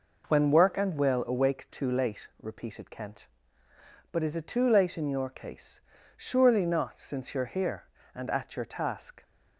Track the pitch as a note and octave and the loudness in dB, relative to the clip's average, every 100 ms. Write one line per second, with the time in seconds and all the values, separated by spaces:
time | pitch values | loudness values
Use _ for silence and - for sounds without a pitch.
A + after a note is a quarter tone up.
0 | _ _ - D3+ D3 D3+ F#3+ F#3+ G3 D3+ | _ _ 0 2 6 6 6 4 -2 2
1 | C#3 B2+ A#2 B2+ C3+ C3+ - - B2+ B2+ | 2 2 0 2 2 0 -10 -4 -2 0
2 | B2+ G#2 - _ A2 - A2+ - G2 - | -2 -4 -16 _ -12 -8 -10 -10 -14 -10
3 | G#2+ G#2+ - _ _ _ _ _ - - | -12 -12 -20 _ _ _ _ _ -20 -20
4 | _ E3+ D#3 D#3+ - A#3+ B3+ G#3+ F3+ - | _ -4 -2 -4 -2 0 4 4 4 0
5 | D3 C3+ C3 - F#2+ C2 - - _ - | -2 -2 -4 -6 -12 -10 -12 -14 _ -20
6 | - _ - B3+ B3+ A3 E3+ E3+ B2+ - | -20 _ -2 4 4 4 2 0 -2 -6
7 | - C3+ B2+ C3+ B2+ F#3 F3+ F#2 _ _ | -6 -6 -4 -4 -2 -2 -2 -4 _ _
8 | _ - B2+ B2 - - A#2 - D3 G#2 | _ -10 -4 -4 -4 -8 -8 -4 -4 -4
9 | - - _ _ _ | -10 -12 _ _ _